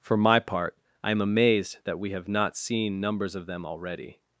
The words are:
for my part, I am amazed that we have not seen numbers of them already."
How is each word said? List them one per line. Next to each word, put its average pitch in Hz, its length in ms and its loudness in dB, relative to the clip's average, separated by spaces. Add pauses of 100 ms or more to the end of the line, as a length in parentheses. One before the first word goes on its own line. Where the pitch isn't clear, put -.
for 113 160 2
my 110 220 6
part, 87 360 -4 (280)
I 104 80 0
am 107 100 2
amazed 107 640 2
that 87 160 -6
we 98 120 -6
have 92 160 -8
not 104 300 -2
seen 107 420 -2
numbers 101 360 -4
of 90 100 -8
them 87 200 -8
already." 82 520 -10 (240)